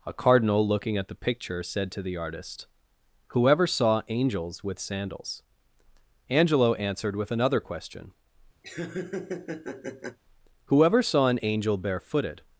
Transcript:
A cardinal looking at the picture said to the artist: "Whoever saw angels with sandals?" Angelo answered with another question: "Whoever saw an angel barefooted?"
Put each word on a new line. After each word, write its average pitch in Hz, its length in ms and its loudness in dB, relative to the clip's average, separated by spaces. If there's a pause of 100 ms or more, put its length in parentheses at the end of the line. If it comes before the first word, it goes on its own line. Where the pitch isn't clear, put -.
A - 80 -8
cardinal 110 540 4
looking 104 300 0
at 95 120 -4
the - 60 -10
picture 98 460 -6
said 95 300 -6
to 101 100 -8
the 92 160 -6
artist: 80 480 -10 (640)
"Whoever 143 400 4
saw 110 400 2
angels 107 560 -2
with 95 160 -6
sandals?" - 640 -8 (840)
Angelo 135 460 4
answered 101 420 -4
with 101 160 -4
another 123 280 2
question: - 540 -10 (2500)
"Whoever 165 380 6
saw 139 240 2
an 123 140 2
angel 107 340 0
barefooted?" 95 680 -4 (160)